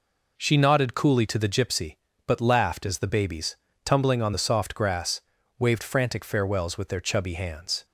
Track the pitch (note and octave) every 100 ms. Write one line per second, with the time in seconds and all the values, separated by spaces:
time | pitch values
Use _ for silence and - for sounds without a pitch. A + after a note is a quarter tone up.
0 | _ _ _ _ - D3 C#3 D3 C3 -
1 | D3+ B2+ A2 A2+ G#2+ A2+ A#2+ - D#2+ -
2 | _ _ - B2 A#2 A#2+ G2 - G2+ F2+
3 | G2+ A2 G2 D#2+ - - _ _ - C#3
4 | C3+ B2 G#2+ F#2 - A2+ - - G#2 F2
5 | E2 - _ _ _ _ A#2+ A2+ - C3+
6 | B2 G#2 - G#2+ G2 G2+ F2 - F#2+ F#2
7 | - A2 F#2 E2+ F#2 D#2 E2+ - _